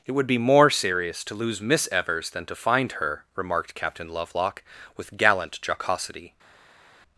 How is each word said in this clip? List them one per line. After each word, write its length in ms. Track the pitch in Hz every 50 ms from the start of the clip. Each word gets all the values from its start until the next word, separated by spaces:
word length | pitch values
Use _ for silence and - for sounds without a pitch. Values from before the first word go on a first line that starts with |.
| _
"It 60 | - 131
would 120 | 143 135
be 140 | 123 127 120
more 320 | 117 123 139 143 147 143
serious 520 | - - - 95 90 90 87 85 80 - -
to 100 | - 110
lose 260 | 104 113 117 107 95
Miss 260 | 107 113 151 156 - -
Evers 400 | 98 90 87 - 82 82 78 -
than 160 | - 87 87
to 80 | - 87
find 380 | - - 117 120 131 135 104 -
her," 320 | - 80 76 76 - - _ _
remarked 400 | - 92 90 87 85 - - -
Captain 340 | - - 80 - - 85 82
Lovelock, 540 | 82 82 85 - - 87 90 98 - - _ - - - - - _
with 180 | - 90 - 107
gallant 440 | 98 107 107 101 92 82 - - -
jocosity. 720 | - - - - - - 92 85 - - 82 80 85 - _ _ - - - - - - - - - - - - - _ _